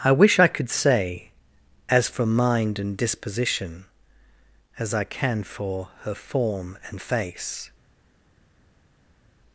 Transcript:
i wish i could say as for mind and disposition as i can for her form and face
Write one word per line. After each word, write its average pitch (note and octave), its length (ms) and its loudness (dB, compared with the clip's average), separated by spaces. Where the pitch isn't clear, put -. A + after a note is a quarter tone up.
i C3+ 80 4
wish E3 280 6
i F3+ 80 8
could - 240 -4
say F#2+ 580 2
as B2+ 200 4
for - 180 -2
mind A2+ 540 2
and G2+ 180 -4
disposition G2+ 880 -4
as A2+ 160 -2
i G#2 80 0
can A2+ 400 -2
for F#2+ 460 -6
her G#2 100 -4
form G2 600 -4
and G2 100 -10
face - 720 -6